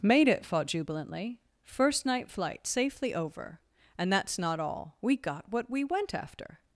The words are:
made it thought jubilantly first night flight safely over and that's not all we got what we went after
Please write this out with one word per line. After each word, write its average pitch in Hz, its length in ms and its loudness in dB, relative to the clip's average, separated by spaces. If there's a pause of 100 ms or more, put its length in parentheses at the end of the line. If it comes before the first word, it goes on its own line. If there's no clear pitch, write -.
made 269 260 8
it 208 180 4
thought 156 220 0
jubilantly 160 720 -6 (240)
first 285 420 2
night 254 240 -2
flight - 360 -6
safely 262 480 0
over 165 460 -6 (380)
and 180 140 0
that's - 280 0
not 165 200 -2
all 156 420 -6
we 262 140 2
got 165 360 -6
what 233 180 -2
we 269 140 -2
went 370 320 -2
after - 460 -10 (140)